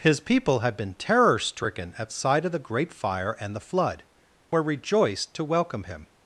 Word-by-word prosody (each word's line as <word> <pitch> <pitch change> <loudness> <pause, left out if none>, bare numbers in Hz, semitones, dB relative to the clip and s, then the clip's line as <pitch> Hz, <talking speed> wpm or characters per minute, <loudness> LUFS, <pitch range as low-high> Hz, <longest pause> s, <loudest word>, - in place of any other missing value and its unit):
His 155 -3 +5
people 155 - +2
had 120 -2 0
been 100 -4 -7
terror - - +5
stricken 90 -1 -4
at 110 -1 -8
sight 135 +6 +2
of 185 - -2
the 170 - -1
great 165 0 -3
fire 95 +4 -3
and 105 -1 -8
the - - -6
flood, 180 - -2 0.5
were 165 -1 +3
rejoiced 155 - 0
to 160 - -4
welcome 165 - -1
him. 85 -4 -14
135 Hz, 190 wpm, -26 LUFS, 100-165 Hz, 0.5 s, His